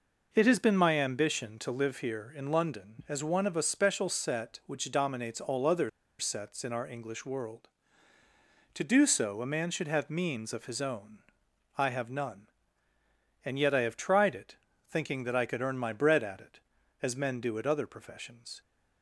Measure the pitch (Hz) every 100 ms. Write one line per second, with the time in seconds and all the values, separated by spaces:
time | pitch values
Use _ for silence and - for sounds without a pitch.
0 | _ _ _ - 220 220 226 190 175 156
1 | 135 127 156 - 110 107 - 127 139 127
2 | 123 110 107 151 139 160 165 107 98 113
3 | - 147 151 180 196 160 147 - 196 -
4 | 185 - - 120 113 - - 135 139 143
5 | 139 127 117 - - 131 143 175 123 _
6 | _ - - 107 104 - 123 117 135 120
7 | 110 113 135 135 117 117 _ _ _ _
8 | _ _ _ _ _ _ _ - 156 262
9 | 294 - 110 101 127 151 170 - 160 151
10 | 131 156 180 123 110 117 - 117 139 113
11 | 104 107 _ _ _ _ _ - 139 123
12 | 113 135 139 98 107 _ _ _ _ _
13 | _ _ _ _ 135 135 143 135 117 -
14 | - 196 202 113 - - _ _ _ 160
15 | - 135 123 123 117 120 131 131 117 107
16 | 147 156 104 98 - - _ _ _ _
17 | 135 123 139 123 117 107 135 151 110 -
18 | - 90 - 120 120 - _ _ _ _